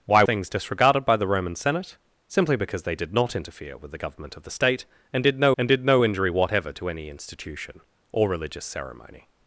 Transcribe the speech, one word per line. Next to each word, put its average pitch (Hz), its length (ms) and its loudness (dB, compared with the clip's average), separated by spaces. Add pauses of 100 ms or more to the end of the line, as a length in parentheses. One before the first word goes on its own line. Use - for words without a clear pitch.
Why 104 180 6
things 101 260 2
disregarded 131 560 2
by 113 120 6
the 104 100 0
Roman 92 280 0
senate? 160 420 -4 (300)
Simply 151 300 2
because 98 260 -4
they 85 120 -2
did 82 180 -6
not 120 220 2
interfere 73 420 -10
with 73 140 -16
the 80 80 -12
government 76 360 -10
of 78 80 -18
the - 80 -14
state; 127 340 0 (280)
and 127 100 -2
did 135 160 2
no 139 180 4
and 123 100 0
did 127 160 2
no 131 180 6
injury 95 280 2
whatever 87 420 0
to 90 160 -8
any 80 220 -8
institution, - 720 -14 (280)
or 107 200 2
religious 80 340 -6
ceremony. 58 640 -12 (180)